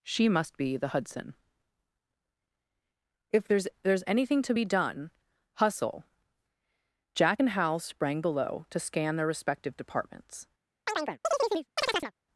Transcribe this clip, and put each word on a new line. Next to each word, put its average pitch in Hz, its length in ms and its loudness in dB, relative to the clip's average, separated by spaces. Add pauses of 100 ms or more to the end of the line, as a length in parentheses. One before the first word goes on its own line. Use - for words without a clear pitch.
She - 240 2
must 165 300 2
be 135 200 -2
the 135 120 -2
'Hudson.' - 460 -4 (2000)
If 214 140 4
there's 196 220 2 (160)
there's 190 240 2
anything 262 360 2
to 247 100 0
be 226 120 2
done, 165 460 0 (440)
hustle!" - 500 0 (1120)
Jack 180 260 4
and 262 120 2
Hal 170 280 0
sprang 151 420 -2
below, 160 500 -2
to 175 80 -4
scan 156 360 -2
their 160 120 0
respective 147 500 -4
departments. - 720 -10 (1900)